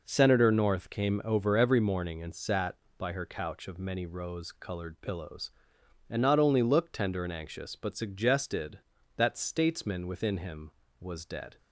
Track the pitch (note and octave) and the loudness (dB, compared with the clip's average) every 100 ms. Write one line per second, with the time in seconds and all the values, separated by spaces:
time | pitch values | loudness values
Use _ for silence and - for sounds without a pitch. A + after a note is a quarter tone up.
0 | - - C3+ B2+ A#2 A2 G#2 F#2 - - | -4 6 8 8 8 6 4 2 -2 -2
1 | G2+ G2+ A2+ A2 G2+ G#2 B2 B2+ G#2+ F#2 | 0 0 2 2 4 4 6 4 4 0
2 | E2+ D#2+ E2+ - - G2 F2+ - _ _ | -2 -6 -8 -8 -2 -2 -2 -6 _ _
3 | F2+ F2+ F2 - E2+ D#2 - F2 F#2+ F#2 | -6 -6 -8 -6 -8 -8 -12 -8 -6 -6
4 | F2 F2+ F2 F2 E2+ - - F2 E2+ D#2+ | -6 -8 -8 -8 -12 -14 -10 -8 -10 -10
5 | - F2 D2+ - - _ _ _ _ _ | -8 -8 -10 -12 -14 _ _ _ _ _
6 | - A#2 C3 D3 D3+ C3+ A#2 D3+ - - | -8 -2 2 4 6 4 4 2 0 -4
7 | G2 F#2 F2 E2 D#2 - D2+ - G#2+ - | -2 -2 -4 -6 -10 -12 -12 -8 -8 -6
8 | A2 F#2+ A#2 C#3 - F#2+ D2+ - _ _ | -8 0 2 2 0 -6 -6 -12 _ _
9 | _ - A#2 - - - D#3+ D#3+ A2 F2+ | _ -2 -2 0 -6 0 0 0 -6 -4
10 | F2+ F2+ A2 F#2+ F2 D#2 D#2 _ _ _ | -6 -4 -2 -2 -4 -10 -14 _ _ _
11 | F2+ E2+ - D2+ - - _ | -10 -8 -8 -10 -10 -18 _